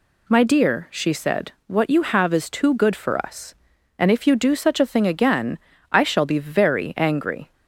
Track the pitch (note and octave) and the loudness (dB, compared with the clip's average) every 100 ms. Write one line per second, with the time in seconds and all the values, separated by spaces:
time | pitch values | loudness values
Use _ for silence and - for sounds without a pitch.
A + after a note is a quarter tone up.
0 | _ _ _ A#3 A#3+ D4 F3+ B2+ F3 - | _ _ _ 2 4 4 2 0 -8 -6
1 | E3+ D3+ - G1+ - _ - F#3+ A#3 D#4 | -4 -2 -4 -4 -8 _ -4 -2 2 0
2 | D#4 G#3 F3+ E3 - - C#4+ B3+ G#3+ - | 2 0 2 0 -4 -2 -2 2 0 0
3 | - - - - - _ _ _ _ - | -6 -6 -6 -14 -18 _ _ _ _ -2
4 | F3+ A#3 - C4 B3+ D4 D#4+ D4 C4+ A#3 | 0 2 2 2 0 0 0 0 0 2
5 | G3+ E3 B3+ D#3+ A#2 F3 _ _ _ F#3+ | 0 2 0 0 -4 -8 _ _ _ 0
6 | D4 - D3 D3+ D3 D3+ F#3+ A#2 F#2 - | 2 0 0 -2 -2 0 2 0 -4 -2
7 | D#3+ D3 A#2+ - - _ | -2 -2 -4 -8 -14 _